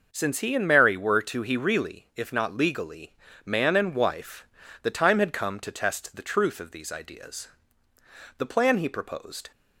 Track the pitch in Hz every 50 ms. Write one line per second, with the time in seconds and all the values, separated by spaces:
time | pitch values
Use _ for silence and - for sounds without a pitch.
0 | _ _ - - 165 147 135 - - 233 269 262 202 165 147 143 127 110 98 92
1 | 98 107 104 107 110 - - 123 110 113 127 120 127 185 226 185 107 82 78 -
2 | _ _ _ - 117 - 127 117 110 92 95 110 - 175 143 120 90 78 78 80
3 | 78 - _ _ - - - - _ 98 107 110 127 151 180 196 202 185 170 123
4 | 120 95 78 82 - - - - - _ _ - - - - - - 117 - -
5 | 165 175 214 208 208 170 - - 107 98 98 104 - - - - - 101 - -
6 | - - - - - - - 202 208 160 - - 87 80 - 80 80 - 80 80
7 | 80 - - - - - - - - - _ _ _ _ _ _ _ _ _ _
8 | _ _ - - - - _ _ 131 - - 226 240 262 254 196 165 135 - -
9 | - - - - - - - - - - _ _ _ _ _ _